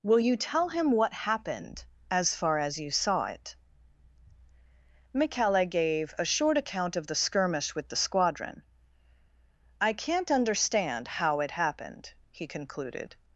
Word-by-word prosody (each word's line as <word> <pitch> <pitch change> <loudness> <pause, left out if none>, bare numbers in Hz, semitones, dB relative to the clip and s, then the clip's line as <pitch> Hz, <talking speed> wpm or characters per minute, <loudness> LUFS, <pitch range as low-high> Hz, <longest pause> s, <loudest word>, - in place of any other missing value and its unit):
Will 225 +3 +6
you 240 +1 +4
tell 325 +9 0
him 330 -5 +1
what 225 0 +3
happened, 220 - -4 0.3
as 180 -2 +3
far 160 -3 +1
as 145 0 -2
you 150 -2 -8
saw - - +2
it?" - - -10 1.6
Michele 230 -10 +2
gave 160 -3 -1
a 175 - 0
short 305 - +3
account 185 -11 -2
of 170 -3 -4
the 155 - -5
skirmish 180 -4 +1
with 155 - -7
the - - -10
squadron. 180 -5 0 1.2
"I 220 - +4
can't 340 - -2
understand 210 - +2
how 155 -4 0
it 145 - -3
happened," 170 -4 -4 0.2
he - - -10
concluded. - - -9
185 Hz, 140 wpm, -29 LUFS, 155-240 Hz, 1.6 s, Will